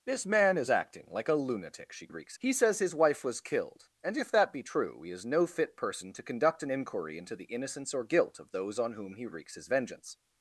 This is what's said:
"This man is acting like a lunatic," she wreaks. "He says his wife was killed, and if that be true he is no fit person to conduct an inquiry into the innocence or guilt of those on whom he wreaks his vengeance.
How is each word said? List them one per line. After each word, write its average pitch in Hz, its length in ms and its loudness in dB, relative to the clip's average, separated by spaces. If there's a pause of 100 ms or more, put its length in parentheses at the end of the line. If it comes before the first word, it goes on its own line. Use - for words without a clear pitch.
"This 254 220 -4
man 196 320 6
is 127 140 2
acting 85 400 0
like 104 160 -2
a 156 80 4
lunatic," 120 560 -4
she - 160 -14
wreaks. - 320 -14
"He 262 140 0
says 220 260 4
his 175 160 0
wife 151 300 4
was 120 160 -2
killed, - 480 -4 (120)
and 202 160 -4
if 277 140 -4
that 202 220 6
be 131 100 -8
true 78 400 -2
he 87 80 -8
is 90 140 -10
no 151 200 4
fit - 300 -2
person 95 380 -6
to - 100 -14
conduct 139 400 2
an 139 80 -4
inquiry 95 480 -4
into 90 160 -10
the 90 160 -14
innocence 131 420 -8
or 127 120 -4
guilt 143 340 2
of 76 140 -16
those 98 260 -4
on 117 140 0
whom 98 240 -10
he 120 100 -10
wreaks 80 280 -12
his 82 120 -16
vengeance. 120 520 -4 (220)